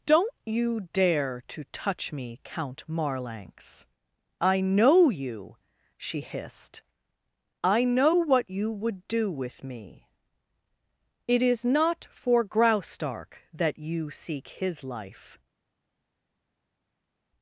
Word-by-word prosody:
"Don't 340 +10 +5
you 225 -3 -1
dare 145 -10 +2
to 150 - -7
touch 195 +6 -3
me, 125 -5 -8
Count 140 -6 -7
Marlanx. 125 - -6 0.5
I 190 +2 +3
know 245 - +6
you!" 125 - -8 0.4
she - - -4
hissed. - - -10 0.8
"I 205 +6 +4
know 260 +6 +4
what 285 - +3
you 200 +4 -3
would 205 -3 -5
do 225 -3 0
with 135 -3 -7
me. 115 -9 -12 1.2
It 245 0 +3
is 245 -1 +2
not 315 +6 +2
for 240 -2 +2
Graustark 205 - 0
that 160 -1 -1
you 160 -1 -5
seek 145 -4 -6
his 180 -6 -5
life." 110 -7 -11
185 Hz, 105 wpm, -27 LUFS, -, 1.2 s, know